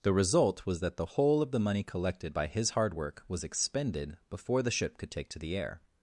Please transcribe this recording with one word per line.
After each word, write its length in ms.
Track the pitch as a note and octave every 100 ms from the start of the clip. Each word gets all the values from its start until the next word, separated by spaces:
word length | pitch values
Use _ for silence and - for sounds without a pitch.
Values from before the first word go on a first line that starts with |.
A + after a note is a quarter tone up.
The 100 | G2+
result 520 | F#2+ F#2 D#3 A#2 -
was 140 | - E2+
that 180 | F2 -
the 160 | F2
whole 300 | - C#3+ D3+
of 80 | C#3+
the 80 | B2+
money 240 | G#2 G2+
collected 500 | G2 F#2+ F#2 F#2 E2
by 140 | D#2 D2+
his 240 | G#2 A#2
hard 240 | - A2
work 320 | D#2+ D2 - -
was 160 | F2+
expended 760 | D#2 - - C3+ C#3+ D2+ D2 D#2 _
before 340 | - - B2+
the 80 | B2
ship 260 | - E2 -
could 140 | -
take 180 | - C#2+
to 80 | D#2
the 180 | D#2+ F#2+
air. 240 | D2 - _ _